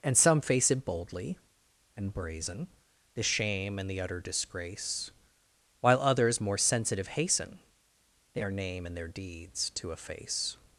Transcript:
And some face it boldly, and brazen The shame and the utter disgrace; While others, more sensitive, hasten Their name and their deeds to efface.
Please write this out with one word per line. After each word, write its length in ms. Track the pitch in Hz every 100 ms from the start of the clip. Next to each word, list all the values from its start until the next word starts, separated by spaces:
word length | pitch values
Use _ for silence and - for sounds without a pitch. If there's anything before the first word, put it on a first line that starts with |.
And 140 | 151 123
some 240 | 170 156
face 300 | - 127 -
it 120 | 135
boldly, 540 | - 85 87 90 123 185 _ _ _ _ _
and 180 | - 98
brazen 540 | 101 82 80 82 92 185 _ _ _ _
The 80 | -
shame 560 | 110 - 107 98 98 98
and 120 | 95
the 100 | 92
utter 200 | 92 90
disgrace; 920 | 87 - - 92 87 101 - - - - _ _ _ _ _ _
While 200 | 123 127
others, 380 | 139 131 117 117
more 180 | 101 101
sensitive, 500 | - 120 110 98 95
hasten 520 | - 175 - 90 - _ _ _ _ _ _ _
Their 160 | 123 101
name 360 | 98 95 90
and 120 | 85 87
their 120 | 82
deeds 600 | 92 95 85 85 - -
to 220 | - 87
efface. 640 | 80 - - - - - - _